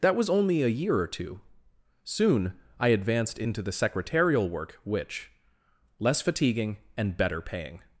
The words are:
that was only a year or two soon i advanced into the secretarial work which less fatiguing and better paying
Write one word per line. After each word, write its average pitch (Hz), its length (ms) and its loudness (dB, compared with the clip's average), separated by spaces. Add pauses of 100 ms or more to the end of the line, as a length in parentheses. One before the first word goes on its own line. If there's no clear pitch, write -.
that 185 140 4
was 220 140 0
only 185 340 2
a 123 40 4
year 139 300 0
or 87 100 0
two 87 340 -10 (600)
soon 113 560 2 (200)
i 123 100 2
advanced 113 480 2
into 110 240 -4
the 92 100 -6
secretarial 117 800 0
work 80 340 -8
which - 480 -6 (680)
less 123 220 0
fatiguing 113 560 0 (200)
and 104 180 -2
better 85 260 0
paying 82 420 -10 (160)